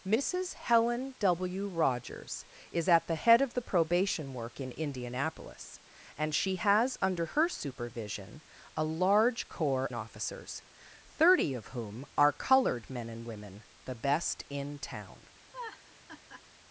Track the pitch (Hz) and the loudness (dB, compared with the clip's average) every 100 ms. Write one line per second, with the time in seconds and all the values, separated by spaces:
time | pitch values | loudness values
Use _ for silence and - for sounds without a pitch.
0 | 185 226 - 359 370 - - 233 233 240 | 2 0 2 -4 -4 -8 4 4 4 0
1 | 269 254 196 175 185 185 202 170 147 123 | -6 0 2 2 0 -2 -2 2 2 2
2 | - - - - - - - 170 160 170 | -6 -12 -8 -10 -10 -20 -4 -2 4 4
3 | - 160 233 233 262 - - 180 160 175 | 4 0 6 6 6 0 2 2 4 2
4 | 196 - 139 127 117 - 131 - 151 127 | 2 -2 -6 -6 -6 -6 -6 -4 -4 -4
5 | 120 123 143 - - - - - - - | -6 -2 -4 -4 -12 -12 -16 -18 -20 -20
6 | - - 156 151 190 185 208 208 254 - | -20 -4 -2 0 -2 0 2 2 2 0
7 | 190 170 165 - 349 - 147 - 120 117 | -2 0 0 0 0 0 -6 -4 -6 -4
8 | 104 - 98 135 - - - - 156 160 | -6 -8 -10 -14 -18 -20 -10 -4 -2 2
9 | 180 208 233 233 - - 151 131 135 120 | 4 6 4 0 -10 -2 0 0 -2 -4
10 | 110 104 - 101 - - - - - - | -8 -8 -8 -8 -10 -14 -16 -20 -20 -20
11 | - - 330 359 165 127 - 127 107 107 | -20 2 4 6 2 -2 -6 -6 -6 -8
12 | 139 - 147 - - 269 214 123 - 127 | -4 4 4 4 4 4 4 -2 -4 -6
13 | 117 113 117 107 104 101 - - - 120 | -6 -6 -6 -8 -10 -12 -16 -14 -10 -4
14 | - 156 - - - 143 143 147 - 110 | 0 0 -2 -8 -8 -6 -6 -8 -8 -10
15 | 95 - - - - 523 466 - - - | -10 -16 -20 -20 -16 -10 -10 -12 -20 -20
16 | - 302 - 254 - - - | -20 -20 -18 -20 -20 -20 -20